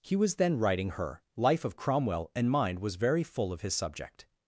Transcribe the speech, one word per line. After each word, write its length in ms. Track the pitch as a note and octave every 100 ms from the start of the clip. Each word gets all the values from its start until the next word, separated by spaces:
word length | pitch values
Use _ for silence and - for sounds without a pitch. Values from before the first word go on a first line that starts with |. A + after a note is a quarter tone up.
He 140 | -
was 200 | G3 G#3+
then 220 | - F3 C#3
writing 340 | G#2+ F#2 F#2+
her 300 | F#2 D#2 C2 _
Life 300 | - A#2+ D#3+
of 120 | A#2 -
Cromwell 540 | - C#3 B2 E2+ E2
and 160 | - A#2+
mind 280 | C#3+ G#2 F2+
was 160 | G#2
very 280 | F2+ A#2+ E3
full 300 | D#3+ - G2
of 80 | F2
his 140 | G2+
subject. 520 | - E2+ D2 C2+ - - _